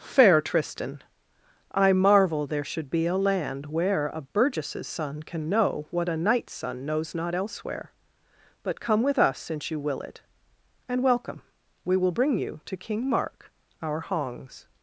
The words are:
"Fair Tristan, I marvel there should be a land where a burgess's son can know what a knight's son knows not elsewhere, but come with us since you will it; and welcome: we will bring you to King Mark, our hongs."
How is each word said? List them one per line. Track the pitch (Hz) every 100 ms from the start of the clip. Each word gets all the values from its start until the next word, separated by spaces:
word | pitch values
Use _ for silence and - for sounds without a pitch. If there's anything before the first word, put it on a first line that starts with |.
"Fair | - - 220 160
Tristan, | - 165 - - 113 143 - _ _ _ _ _ _
I | 196 196
marvel | 185 190 202 185 156 143
there | 147
should | 143 - 139
be | 165
a | 165
land | 190 196 196 127 139 143
where | 156 185 180 147
a | -
burgess's | 139 208 269 170 - 165 -
son | - 147 147
can | 156 165 156
know | 214 190 147 151
what | 175 170
a | 160
knight's | 180 247 -
son | - 120 123 139
knows | 156 160
not | 165 170
elsewhere, | 175 202 - - - - _ _ _ _ _ _ _
but | 196 -
come | - 214
with | 269 277
us | 151 -
since | - 151 -
you | 156
will | 143 135
it; | - - _ _ _ _ _ _ -
and | 247
welcome: | 262 240 - - _ _ _ _
we | 175 185
will | 185
bring | 170 285 214
you | 123 151
to | - 185
King | - 214 262
Mark, | 202 110 _ - _ _ _
our | 160 151
hongs." | - 175 135 123 131 - - _